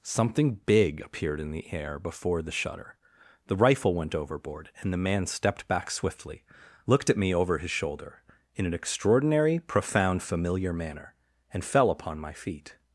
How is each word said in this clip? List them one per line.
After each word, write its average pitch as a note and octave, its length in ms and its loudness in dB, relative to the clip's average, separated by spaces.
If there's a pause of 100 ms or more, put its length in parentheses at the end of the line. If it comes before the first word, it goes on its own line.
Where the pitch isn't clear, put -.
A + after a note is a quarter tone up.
Something A#2+ 520 2 (100)
big G2 360 4
appeared D2+ 420 -4
in D2+ 100 -6
the - 220 -8
air D2 260 -6
before F2 420 -2
the D#2+ 100 -8
shutter, - 460 -8 (520)
the G2 80 0
rifle A2+ 380 6
went D#2+ 200 -2
overboard, D2+ 560 -8 (100)
and F#2 120 -2
the F2+ 60 -2
man F#2 260 0
stepped - 420 -2
back F2+ 240 -2
swiftly, - 540 -6 (420)
looked C3+ 240 4
at B2 80 4
me F#2+ 160 2
over F2 240 2
his E2 120 -6
shoulder - 520 -8 (340)
in F#2+ 100 -2
an E2+ 80 -2
extraordinary, D3+ 840 2
profound, F#2+ 600 2
familiar F2+ 500 -2
manner, E2 420 -8 (400)
and F#2+ 100 -4
fell C3 260 4
upon D#2 280 -6
my D2+ 140 -10
feet. - 440 -12 (180)